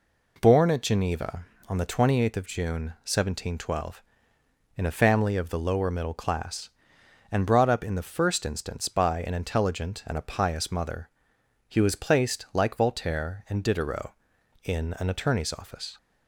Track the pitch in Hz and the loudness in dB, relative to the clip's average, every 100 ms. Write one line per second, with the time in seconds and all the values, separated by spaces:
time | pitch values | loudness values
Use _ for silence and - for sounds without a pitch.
0 | _ _ _ _ 113 131 170 143 - 104 | _ _ _ _ 8 8 6 2 2 2
1 | 90 82 - 87 87 _ - 95 87 - | 2 0 -4 -8 -14 _ -4 -2 -2 2
2 | 127 131 113 - 92 - 85 82 80 - | 2 4 0 -2 -6 -4 -4 -4 -6 -10
3 | - - 95 87 90 85 - 76 85 - | -2 0 0 -2 -6 -6 -4 -4 -6 -14
4 | _ _ _ _ _ _ _ - 87 - | _ _ _ _ _ _ _ -4 -4 4
5 | 113 110 104 98 85 82 85 95 92 87 | 4 4 2 -2 -2 -4 0 0 0 -2
6 | 82 82 - 82 92 - - _ _ _ | -4 -4 -4 -4 -6 -12 -14 _ _ _
7 | _ _ _ 107 92 117 127 120 80 92 | _ _ _ -2 4 4 4 2 0 -6
8 | - - 175 - 80 76 - - - - | -6 -2 -2 0 -6 -6 -10 -8 -4 0
9 | 87 82 85 87 85 117 98 87 85 104 | 0 0 -4 -6 -2 0 0 -2 -6 -8
10 | - 80 - - 95 80 - 90 80 80 | -6 -6 -6 -2 0 0 -4 -4 -4 -8
11 | 82 _ _ _ _ _ _ 113 101 - | -12 _ _ _ _ _ _ 2 2 0
12 | - 147 123 - - 92 107 - 117 - | 2 2 2 -4 -4 0 0 2 0 0
13 | 90 80 80 98 - 101 110 90 73 60 | -4 -2 -4 -8 -4 -2 0 0 0 -4
14 | - _ _ _ _ _ - 85 80 85 | -8 _ _ _ _ _ -4 -2 -2 -2
15 | 92 92 - 117 78 - - - - - | -2 0 0 0 -2 -8 -14 -14 -14 -16
16 | _ _ | _ _